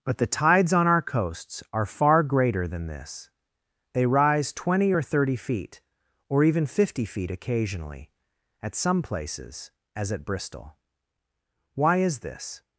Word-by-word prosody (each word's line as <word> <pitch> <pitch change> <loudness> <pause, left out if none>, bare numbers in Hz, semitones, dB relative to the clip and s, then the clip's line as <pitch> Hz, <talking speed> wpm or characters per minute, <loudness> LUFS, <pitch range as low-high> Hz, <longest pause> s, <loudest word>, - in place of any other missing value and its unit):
But 130 - -3
the 120 - +1
tides 165 +4 +4
on 170 -1 +5
our 170 0 +5
coasts 100 - -5
are 110 0 -1
far 150 - +4
greater 125 - +1
than 85 -1 -8
this 75 -2 -12 0.6
they 125 -1 +2
rise 145 +2 +3
twenty 190 +2 +1
or 170 -3 +2
thirty 140 -1 0
feet, 120 - -7 0.5
or 140 +1 +3
even 160 -1 +3
fifty 160 - 0
feet 95 -2 -7
occasionally, 95 - -5 0.5
at 110 - -8
some 180 0 +1
places, 75 - -9 0.2
as 105 0 -5
at 95 -9 -6
Bristol. 75 0 -8 1.0
Why 160 +5 +3
is 185 -8 0
this? - - -11
130 Hz, 145 wpm, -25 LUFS, 100-160 Hz, 1.0 s, on